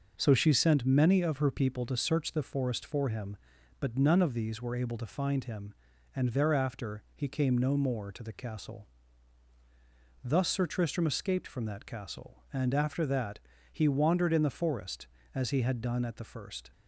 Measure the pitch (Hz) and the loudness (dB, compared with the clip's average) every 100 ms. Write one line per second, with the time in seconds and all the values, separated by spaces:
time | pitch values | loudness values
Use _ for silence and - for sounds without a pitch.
0 | _ - - 135 160 135 170 147 120 135 | _ -2 4 6 6 4 4 4 4 4
1 | 160 190 170 143 147 - 131 127 123 123 | 6 4 2 0 0 2 -2 0 -4 -4
2 | - 165 - 156 - 139 127 117 - 147 | 0 -2 0 -6 -4 -2 -2 -4 -4 -2
3 | 139 110 98 104 _ _ _ _ 131 117 | -2 -2 -6 -10 _ _ _ _ -4 2
4 | 143 180 170 117 110 110 120 123 123 117 | 4 6 4 0 -4 -4 -4 -4 -4 -4
5 | 120 - 139 143 120 107 101 - _ _ | -6 -4 -2 -2 -4 -8 -10 -14 _ _
6 | _ - 127 120 151 147 131 - 110 107 | _ -2 0 2 2 2 0 -4 -8 -8
7 | _ _ 143 - 139 123 127 143 135 117 | _ _ -6 0 2 4 2 2 0 -2
8 | 101 - 110 - 120 110 - 107 104 _ | -6 -10 -10 -8 -8 -8 -10 -14 -16 _
9 | _ _ _ _ _ _ _ _ _ _ | _ _ _ _ _ _ _ _ _ _
10 | _ - 123 156 180 - 180 - 170 - | _ -14 0 0 2 0 -2 0 0 2
11 | 165 - - 185 - - 110 101 - 113 | 0 0 -2 -2 -2 -6 -6 -6 -8 -10
12 | 101 - - - _ 135 127 139 151 - | -8 -12 -14 -20 _ -2 0 0 -2 -2
13 | 147 135 107 104 _ _ _ - 151 139 | -2 0 -2 -8 _ _ _ 0 2 4
14 | 151 175 175 160 151 - 170 120 92 - | 2 2 2 2 2 0 -2 -2 -6 -14
15 | - _ _ 135 127 135 123 123 117 123 | -16 _ _ -4 0 0 0 0 -2 -2
16 | 120 - - 113 101 - - _ | -4 -6 -12 -12 -12 -14 -14 _